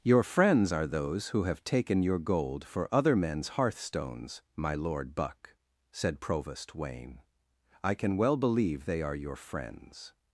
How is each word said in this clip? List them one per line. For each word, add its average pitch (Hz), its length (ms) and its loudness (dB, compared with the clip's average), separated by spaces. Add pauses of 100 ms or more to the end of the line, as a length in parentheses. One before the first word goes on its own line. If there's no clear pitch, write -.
"Your 120 200 8
friends 135 500 4
are 80 140 0
those 76 420 -2
who 104 140 0
have 87 200 -2
taken 104 400 2
your 92 160 2
gold 78 460 -2
for - 300 -4
other 139 200 4
men's 78 460 0
hearthstones, 65 800 -4 (160)
my 78 180 -2
Lord 73 400 -4
Buck," - 420 -6 (360)
said 80 300 -4
Provost - 520 -6
Wayne. 64 460 -10 (640)
"I 98 100 2
can 101 220 0
well 127 220 2
believe 113 480 0
they 82 160 -2
are 73 140 -4
your 71 200 -8
friends." - 760 -12 (200)